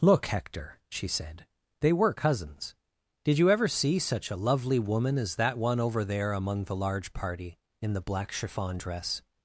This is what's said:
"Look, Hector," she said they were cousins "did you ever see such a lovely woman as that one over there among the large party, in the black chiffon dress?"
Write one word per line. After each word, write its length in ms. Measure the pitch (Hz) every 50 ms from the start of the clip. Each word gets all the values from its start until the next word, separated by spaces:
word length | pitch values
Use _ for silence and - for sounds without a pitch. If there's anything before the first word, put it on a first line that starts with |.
| 160
"Look, 220 | 185 196 - -
Hector," 540 | - - 95 - - - - 71 - - _ _ _
she 180 | - - -
said 380 | 92 - - 78 76 78 87 - _ _ _ _ _ _ _
they 140 | - 156 170
were 200 | 170 220 208
cousins 640 | - - - 156 143 107 85 73 71 - - - - _ _ _ _ _ _ _ _ _ _
"did 120 | 147 147
you 140 | 147 175 180
ever 160 | 208 220 240
see 320 | 165 - - - 139 175 185
such 320 | - - 127 101 - -
a 60 | 101
lovely 420 | 90 101 117 135 135 120 127 131 123
woman 380 | 107 101 107 113 120 131 139
as 180 | 139 117 92 -
that 240 | - 113 127 123
one 220 | 120 110 120 123 120
over 260 | 117 120 113 113 104
there 280 | 98 101 101 101 104 101
among 320 | 98 95 98 101 101 98
the 100 | - 98
large 380 | 95 98 98 95 95 90 - -
party, 440 | - - 90 90 85 90 87 87 _ _ _ _ _
in 120 | - 107 101
the 80 | 98
black 300 | 95 - 98 95 98 -
chiffon 460 | - - - 95 - - 98 92 90
dress?" 460 | 90 - 92 87 87 85 - - - _ _ _ _